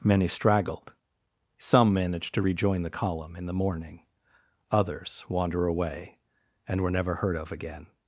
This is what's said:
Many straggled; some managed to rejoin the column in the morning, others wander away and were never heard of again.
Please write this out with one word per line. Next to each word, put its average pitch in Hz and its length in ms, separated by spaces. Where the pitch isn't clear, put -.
Many 98 240
straggled; 95 640
some 117 340
managed 90 400
to 107 80
rejoin 95 440
the 82 60
column 85 460
in 90 120
the 87 60
morning, 85 520
others 95 560
wander 87 380
away 85 540
and 95 120
were 92 80
never 90 260
heard 92 200
of 78 160
again. 78 360